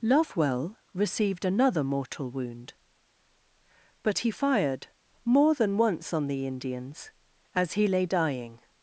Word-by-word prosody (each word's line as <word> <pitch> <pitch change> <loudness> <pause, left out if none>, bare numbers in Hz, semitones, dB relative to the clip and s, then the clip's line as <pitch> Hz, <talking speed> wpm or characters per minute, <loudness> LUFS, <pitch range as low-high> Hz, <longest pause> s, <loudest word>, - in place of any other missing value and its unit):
Lovewell 185 - +2 0.2
received 200 -1 0
another 195 - +3
mortal 135 -1 -4
wound; 120 -2 -8 1.3
but 215 +2 0
he 230 - +3
fired 210 - 0 0.4
more 285 +6 +6
than 215 -8 +1
once 220 -7 +1
on 150 -3 0
the 135 -1 -2
Indians 130 - -7 0.4
as 180 -2 +1
he 210 0 +3
lay 185 -1 +2
dying. 135 -10 -2
175 Hz, 120 wpm, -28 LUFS, 135-215 Hz, 1.3 s, more